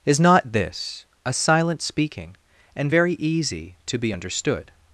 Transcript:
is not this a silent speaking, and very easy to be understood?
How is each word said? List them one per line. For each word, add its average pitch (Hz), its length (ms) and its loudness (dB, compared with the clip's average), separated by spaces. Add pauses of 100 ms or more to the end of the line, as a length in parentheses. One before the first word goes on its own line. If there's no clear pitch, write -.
is 143 160 2
not 175 320 6
this - 540 -6 (200)
a 131 80 -2
silent 165 460 0
speaking, 95 560 -6 (400)
and 143 160 -2
very 170 260 2
easy 135 600 -4 (120)
to 123 120 -4
be 113 140 0
understood? 92 640 -4 (200)